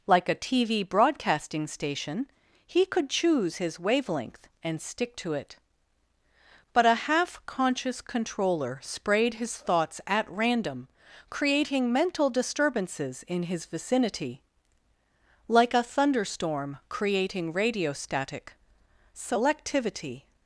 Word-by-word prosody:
Like 180 -2 +6
a 175 - +2
T 250 +5 +1
V 220 -2 0
broadcasting 180 - +2
station, 150 - -5 0.4
he 360 +2 +4
could 360 -6 -1
choose 270 - +2
his 170 -1 -4
wavelength 250 +9 -1 0.2
and 160 -2 -4
stick 245 0 -5
to 165 -4 -4
it. 145 - -7 1.2
But 240 -1 +6
a 230 0 +5
half 335 +4 +1
conscious 255 -1 -1
Controller 180 - -2
sprayed 225 +3 +1
his 235 0 -5
thoughts 170 -5 0
at 210 +2 +1
random, 220 - -1 0.4
creating 280 -4 +2
mental 305 0 +3
disturbances 215 - -1
in 175 0 -3
his 175 -1 -5
vicinity. 165 - -2 1.1
Like 235 +2 +6
a 245 -1 +5
thunderstorm 190 - -1
creating 190 -4 -1
radio 195 -6 +1
static, 135 -1 -6 0.6
selectivity. 245 - -1
215 Hz, 110 wpm, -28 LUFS, 165-255 Hz, 1.2 s, Like